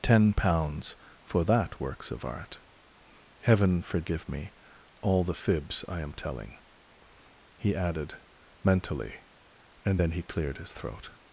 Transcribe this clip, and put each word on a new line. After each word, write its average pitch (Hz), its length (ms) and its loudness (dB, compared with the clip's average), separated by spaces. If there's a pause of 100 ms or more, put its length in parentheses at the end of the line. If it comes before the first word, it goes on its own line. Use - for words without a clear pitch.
Ten 107 320 6
pounds 80 600 0 (280)
for 87 220 0
that 104 340 2
works 67 320 -8
of 60 140 -8
art! - 340 -8 (840)
Heaven 98 400 4
forgive 82 460 -4
me 71 260 -8 (480)
all 95 220 2
the 87 100 -2
fibs 80 540 -2
I 85 140 -6
am 73 120 -6
telling," 58 440 -8 (1000)
he 101 180 0
added, 82 400 -2 (480)
mentally, 82 580 2 (600)
and 95 160 2
then 85 140 2
he 82 120 -4
cleared 73 340 -4
his - 140 -10
throat. - 400 -12 (220)